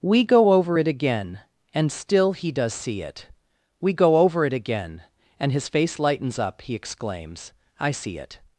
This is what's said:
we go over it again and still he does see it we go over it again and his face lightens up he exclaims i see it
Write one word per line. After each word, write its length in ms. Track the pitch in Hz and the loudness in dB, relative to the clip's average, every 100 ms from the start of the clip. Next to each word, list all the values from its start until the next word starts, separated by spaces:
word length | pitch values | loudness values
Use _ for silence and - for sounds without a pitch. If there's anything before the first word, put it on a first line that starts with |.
we 220 | 175 226 | 4 2
go 300 | 226 240 208 | 6 6 6
over 260 | 190 175 170 | 4 4 0
it 100 | 156 | 0
again 520 | 135 139 113 92 92 _ _ _ | 0 -2 -2 -4 -12 _ _ _
and 180 | - 156 | -2 -2
still 400 | - - 196 190 | -2 0 2 2
he 200 | 185 170 | 0 -4
does 220 | 139 117 | -2 -4
see 280 | - - 101 | -4 -8 -8
it 260 | 76 - - - _ _ _ _ | -10 -14 -20 -20 _ _ _ _
we 140 | 185 | -4
go 240 | 175 175 160 | 4 4 6
over 280 | 180 165 143 | 4 4 -2
it 80 | |
again 480 | 127 107 107 85 80 - _ _ _ | -2 -4 -6 -6 -14 -20 _ _ _
and 140 | 139 | -2
his 160 | 139 - | -2 -2
face 320 | 151 160 - | 0 0 0
lightens 380 | 147 143 131 120 | -2 0 -4 -4
up 240 | 101 - | -6 -6
he 120 | - | -10
exclaims 760 | 113 - - 110 90 80 82 - _ _ _ | -10 -10 -10 -8 -8 -12 -16 -20 _ _ _
i 140 | 147 | -6
see 260 | 135 110 80 | -6 -8 -10
it 220 | 67 - _ | -14 -20 _